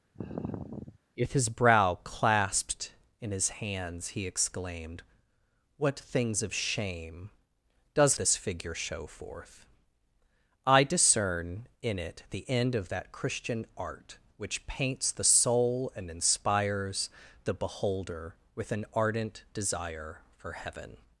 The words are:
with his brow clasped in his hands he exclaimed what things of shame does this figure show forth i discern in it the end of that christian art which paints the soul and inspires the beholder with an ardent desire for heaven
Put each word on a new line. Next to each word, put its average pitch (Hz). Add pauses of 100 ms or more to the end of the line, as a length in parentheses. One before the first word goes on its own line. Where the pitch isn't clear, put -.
(1160)
with 120
his 127
brow 110
clasped - (280)
in 110
his -
hands 92
he 98
exclaimed 85 (720)
what 139
things 117
of 95
shame 87 (640)
does 143
this -
figure 85
show 80
forth - (1000)
i 135
discern 95 (160)
in 107
it 78
the 98
end 123
of 95
that -
christian - (100)
art 78 (180)
which -
paints -
the -
soul 123
and 95
inspires 101 (320)
the 104
beholder 92 (180)
with 113
an 107
ardent 110 (120)
desire 85 (160)
for 85
heaven - (220)